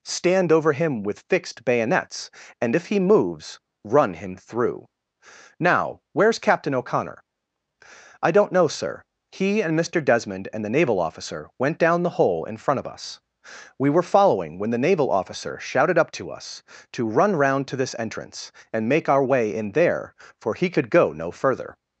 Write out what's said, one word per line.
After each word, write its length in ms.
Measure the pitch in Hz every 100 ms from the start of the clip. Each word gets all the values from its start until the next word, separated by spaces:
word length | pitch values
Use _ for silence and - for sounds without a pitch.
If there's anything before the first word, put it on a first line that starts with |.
"Stand 480 | - - 175 190 175
over 220 | 160 156
him 300 | 139 165 120
with 220 | 101 101 _
fixed 340 | 185 - -
bayonets, 680 | - 120 110 175 - - - - - -
and 160 | -
if 120 | 160 -
he 120 | 202
moves 600 | 185 208 95 78 - - _ _
run 320 | 104 135 127
him 200 | 85 98
through. 520 | 92 - 113 110 64 - _ _ _ - - - _
Now, 420 | 175 131 76 - _
where's 280 | 139 214 226
Captain 340 | - 175 156
O'Connor?" 500 | 131 - 139 87 - _ _ _ _ _ _ - - - -
"I 80 | 156
don't 200 | 202 202
know, 160 | 180 156
sir. 360 | - 78 - _ _ _
He 300 | - 196 208
and 140 | 165
Mister 260 | 160 165 175
Desmond 480 | 131 117 110 95 95
and 140 | 110
the 60 | 104
naval 280 | 131 170 98
officer 520 | 80 - - 80 78 _
went 180 | 131 165
down 240 | 165 175
the 160 | 175 -
hole 280 | 127 85
in 120 | - 110
front 220 | - 127
of 80 | -
us. 320 | - - - _ _ - - - _
We 140 | 139
were 100 | 156
following 560 | 170 202 196 107 80 87
when 140 | 107
the 120 | 117
naval 280 | 143 190 127
officer 480 | 95 90 110 78 67
shouted 400 | - 127 156 170
up 100 | 151
to 180 | - 82
us 320 | 60 - - _ - -
to 120 | - 113
run 280 | 113 202
round 320 | 170 139 135 135
to 80 |
this 180 | 135 127 -
entrance 520 | 113 - 67 - - - -
and 160 | 110 110
make 180 | 156 165
our 160 | 139
way 300 | 131 131 110
in 200 | 98 107
there, 420 | 143 165 78 50 _ - _
for 160 | 110
he 160 | 104 180
could 180 | 175 117
go 240 | 170 110
no 160 | 73 85
further." 480 | - 135 113 - - _ _